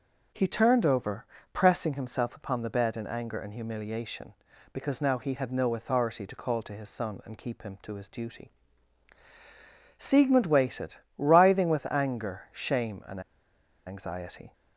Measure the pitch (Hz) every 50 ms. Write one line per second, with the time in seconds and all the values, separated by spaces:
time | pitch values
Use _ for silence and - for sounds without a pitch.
0 | _ _ _ _ _ _ _ - 196 185 - - 220 233 254 247 190 151 135 127
1 | - 107 101 113 - _ - - - _ _ - - 185 175 - - 160 135 143
2 | 131 123 - - 120 120 - - - - 131 120 117 113 113 123 120 113 107 113
3 | 107 - 110 120 117 113 110 95 78 104 104 120 113 113 113 107 107 107 110 113
4 | 117 - - - - - - _ _ _ - - - - _ 135 - 147 131 -
5 | 147 139 131 127 - 139 131 - 139 120 127 127 127 120 117 113 - - 131 127
6 | 120 113 - - 101 92 - - - 127 117 117 107 - 104 104 107 - - -
7 | 120 107 101 - - - 110 - - 117 110 _ - 101 98 - - - 104 101
8 | 98 - - - 117 120 - - - - _ _ _ _ _ _ _ _ _ _
9 | _ - _ _ - - - - - - - - - - - - - - _ _
10 | - - 269 277 285 254 262 254 208 165 151 139 131 120 - - 92 82 - -
11 | _ _ _ - 143 143 165 170 185 190 190 190 180 170 156 147 - - - 143
12 | 139 135 127 113 110 101 92 98 - _ _ - - - 143 127 117 110 101 92
13 | - - - - 92 _ _ _ _ _ _ _ _ _ _ _ _ 92 98 95
14 | - 90 85 90 90 87 - - 90 90 _ _ _ _ _